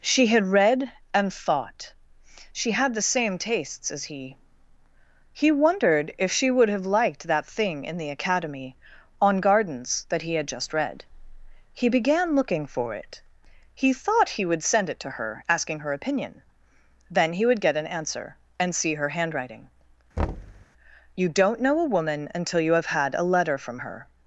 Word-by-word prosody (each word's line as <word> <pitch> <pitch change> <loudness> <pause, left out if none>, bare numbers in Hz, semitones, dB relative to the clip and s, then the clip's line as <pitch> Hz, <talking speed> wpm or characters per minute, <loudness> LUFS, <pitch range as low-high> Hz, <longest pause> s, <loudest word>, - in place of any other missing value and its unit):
She 260 -2 +5
had 225 -3 +4
read 220 +7 +4 0.2
and 200 -1 +2
thought; - - -4 0.6
she 230 - -1
had 250 +3 +1
the 215 - -2
same 210 -3 +1
tastes 170 -7 -3
as 145 - -7
he. 135 -2 -11 1.0
He 300 +1 +3
wondered 295 - +3
if 190 -1 +1
she 265 -1 +3
would 245 -3 +5
have 205 -2 -3
liked 190 -7 +1
that 155 -2 0
thing 185 -11 -3
in 160 - -7
The 155 -4 -6
Academy, 145 -5 -4 0.4
on 200 -2 +4
Gardens, 195 - +1
that 170 -2 -1
he 165 0 -4
had 155 -3 -2
just 130 -2 -5
read. 155 -1 -3 0.7
He 245 - +1
began 290 +7 +2
looking 180 - 0
for 120 -3 -5
it. - - -13 0.5
He 265 0 +2
thought 410 - +2
he 200 - -3
would 165 -2 -1
send 210 +2 +3
it - - -7
to 135 - -9
her, 110 -4 -8
asking 165 -2 +1
her 150 -1 -4
opinion; 265 - -6 0.7
then 165 -2 +2
he 215 +7 +1
would 245 -4 +3
get 155 -5 +2
an 155 +1 -3
answer, 160 -4 -6 0.2
and 180 -1 0
see 165 -1 +1
her 145 -1 -2
handwriting. 150 - -5 1.4
You 180 -2 0
don't 200 - +2
know 285 +5 +3
a 335 - +1
woman 155 - -1
until 175 0 -1
you 165 +1 +3
have 165 0 +2
had 140 -1 0
a - - 0
letter 175 -5 +2
from 120 -3 -11
her. 120 - -12
180 Hz, 175 wpm, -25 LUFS, 150-230 Hz, 1.4 s, She